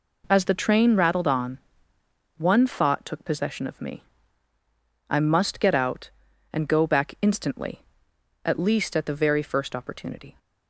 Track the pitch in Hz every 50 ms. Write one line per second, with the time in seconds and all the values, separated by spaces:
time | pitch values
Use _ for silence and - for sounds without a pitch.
0 | _ _ _ _ _ - 196 196 190 - 185 - - - 214 220 233 240 220 196
1 | 175 165 175 180 170 156 135 127 123 123 131 - _ _ _ _ _ _ _ _
2 | _ _ _ _ _ _ _ - 156 175 196 240 254 247 - - 165 143 143 -
3 | - - 156 - - - 151 - 143 147 - - 135 131 135 _ - - - -
4 | _ _ _ _ _ _ _ _ _ _ _ _ _ _ _ _ _ _ _ _
5 | _ _ 147 147 151 151 156 170 202 - - - - 196 165 135 127 127 - -
6 | - - _ _ _ _ _ _ _ _ - 160 156 - 160 156 160 160 156 139
7 | 139 - - _ - 208 202 - - 147 - - - - - - _ _ _ _
8 | _ _ _ _ _ _ _ _ _ 165 - - 175 202 226 220 180 - - 160
9 | - - 143 143 156 151 147 151 147 - - 139 139 - - 123 - - - -
10 | - - - - - 139 _ _ _ _ _ _ _